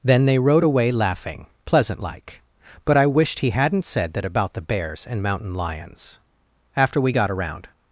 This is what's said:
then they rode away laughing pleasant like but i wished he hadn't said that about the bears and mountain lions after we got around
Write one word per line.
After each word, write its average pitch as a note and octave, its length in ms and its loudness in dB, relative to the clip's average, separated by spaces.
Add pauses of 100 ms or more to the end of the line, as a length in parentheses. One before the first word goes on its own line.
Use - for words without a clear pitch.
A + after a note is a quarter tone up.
then C3 220 4
they C3+ 140 4
rode C#3+ 240 4
away C3 280 2
laughing G2+ 540 -4 (200)
pleasant B2+ 360 2
like - 420 -12 (440)
but D3 100 4
i C#3 100 6
wished D3 340 2
he C3 100 0
hadn't D3+ 340 0
said E2+ 300 -2
that F#2+ 100 -4
about F#2+ 300 -2
the G2 80 -8
bears E2 440 -6
and G#2 160 -6
mountain G2 320 -4
lions D#2+ 680 -8 (540)
after C3+ 280 0
we C3 100 2
got A2 220 0
around F#2 380 -6 (220)